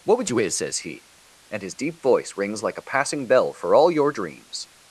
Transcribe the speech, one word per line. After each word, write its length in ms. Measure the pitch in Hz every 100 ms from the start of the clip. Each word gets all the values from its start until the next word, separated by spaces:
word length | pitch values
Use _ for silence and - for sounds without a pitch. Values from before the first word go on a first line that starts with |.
"What 140 | - 240
would 120 | 233
you?"' 100 | 123
is 180 | 95 -
says 220 | 73 -
he, 240 | 90 71 _ _ _ _ _
and 120 | 107
his 140 | 95
deep 260 | - 143 165
voice 320 | 135 101 -
rings 280 | - 98 107
like 140 | 107 -
a 60 |
passing 440 | - 135 139 147 117
bell 260 | 127 78
for 220 | - 87
all 160 | 110 165
your 200 | 151 143
dreams. 560 | 123 85 62 - - - _ _